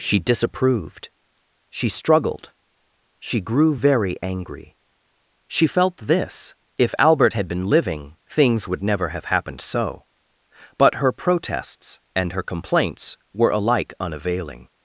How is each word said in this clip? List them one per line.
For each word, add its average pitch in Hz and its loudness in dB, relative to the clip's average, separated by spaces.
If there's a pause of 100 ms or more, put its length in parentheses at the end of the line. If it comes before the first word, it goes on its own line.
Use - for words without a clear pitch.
She - 0
disapproved, 120 -2 (580)
she - -4
struggled, - 0 (680)
she - -4
grew 135 0
very 120 2
angry; 82 -8 (720)
she - 2
felt 180 0
this - -2 (240)
if 120 2
Albert 135 4
had 95 -2
been 90 -2
living 92 0 (100)
things 120 2
would 90 -4
never 95 0
have 80 -8
happened 78 -2
so; 101 -4 (720)
but - 6
her 131 0
protests - -4 (120)
and 90 0
her 92 -4
complaints 92 -2 (180)
were 110 4
alike 104 0
unavailing. 78 -6 (160)